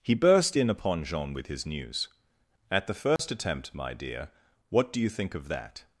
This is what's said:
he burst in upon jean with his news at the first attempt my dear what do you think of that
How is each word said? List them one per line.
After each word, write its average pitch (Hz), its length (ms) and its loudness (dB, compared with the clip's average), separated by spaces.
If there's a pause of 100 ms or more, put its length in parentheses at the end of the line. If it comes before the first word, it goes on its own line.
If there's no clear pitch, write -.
he 120 120 4
burst 180 400 6
in 127 140 4
upon 92 340 0
jean 73 300 -4
with 67 140 -8
his 67 180 -8
news 69 420 -6 (640)
at 98 160 0
the 104 80 -4
first - 360 0
attempt 80 440 -6
my 65 180 -6
dear 62 360 -8 (400)
what 247 220 4
do - 80 -2
you 226 100 2
think - 260 -4
of 69 140 -8
that 62 340 -8 (160)